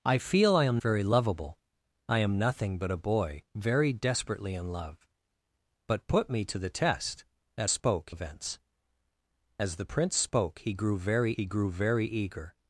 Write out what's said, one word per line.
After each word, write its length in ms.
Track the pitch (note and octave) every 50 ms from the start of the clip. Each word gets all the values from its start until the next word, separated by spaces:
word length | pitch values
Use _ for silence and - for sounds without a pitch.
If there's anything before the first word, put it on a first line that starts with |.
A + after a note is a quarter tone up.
| _
I 140 | B2+ C3
feel 380 | B2+ - - - F#3+ G#3+ G#3 F#3+
I 100 | E3 D3
am 140 | C3 A#2+ A#2
very 240 | - A#2 A2 G#2 G2
lovable; 520 | G2 A2+ B2 A#2+ A2+ F2+ D#2+ D#2 D2 - _ _ _ _ _ _ _ _ _ _ -
I 100 | A#2 A2+
am 180 | G#2+ G#2 G2+
nothing 420 | G2 G#2+ B2+ B2+ - G#2+ G2 F#2 F2
but 120 | F#2+ F#2
a 60 | F#2
boy, 460 | E2+ - G#2 A2 A2 F#2 D#2 D2 D2+ _ _ _
very 380 | G#2+ G2+ A#2 A#2+ C#3 D#3 D3 B2+
desperately 600 | G#2+ - B2+ B2 - - - G#2+ - G2 G2 F#2
in 180 | F2+ F2+ F2+ F2
love. 340 | F2 E2 D#2+ D#2+ _ _ _ _ _ _ _ _ _ _ _ _ _ _ _ _ _ _
But 220 | - A2+ G#2 _ -
put 200 | E3 G#3 - -
me 140 | B2+ A2 G2+
to 140 | - - G2+
the 100 | F#2 F#2
test, 540 | - - - E3 A#2+ - - - - - - _ _ _ _ _ _
at 140 | - G#2+ G2+
spoke 420 | - - - B2+ G2+ E2+ - -
events!" 480 | - E2 F2+ D#2 D#2 - - - - - _ _ _ _ _ _ _ _ _ _ _ _ _ _ _ _ _ _ _ -
As 160 | G#2 F#2+ E2+
the 100 | - G2
prince 320 | - - C#3+ E3 F#3 -
spoke 420 | - - - - B2 F#2+ D#2+ - -
he 140 | - A2+ G2+
grew 240 | F#2 G#2+ G#2+ G#2
very 360 | F#2+ F2+ G2+ A2 A#2+ B2 A2+
he 140 | A2 - G#2
grew 240 | F#2 G2 G#2 G2+ G2
very 380 | F2 F2 G2+ A2 A#2+ A2+ A2
eager. 500 | G#2+ A2 A2 G2+ F#2 - F2 D#2 E2 _ _ _